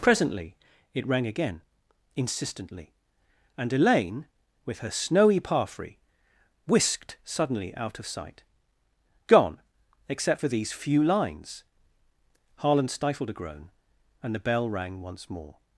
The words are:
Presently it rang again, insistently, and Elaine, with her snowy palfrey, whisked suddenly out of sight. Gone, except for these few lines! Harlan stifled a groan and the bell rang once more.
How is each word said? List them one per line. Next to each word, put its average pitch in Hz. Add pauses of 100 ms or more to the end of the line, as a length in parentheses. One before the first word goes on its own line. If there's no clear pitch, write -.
Presently 120 (400)
it 127
rang 127
again, 107 (540)
insistently, 101 (640)
and 123
Elaine, 135 (400)
with -
her 110
snowy 196
palfrey, - (680)
whisked -
suddenly 120
out 113
of -
sight. - (840)
Gone, 120 (480)
except 147
for 151
these 113
few 147
lines! 139 (920)
Harlan 143
stifled 139
a 107
groan 78 (520)
and 113
the 110
bell 117
rang 92
once 92
more. 80 (200)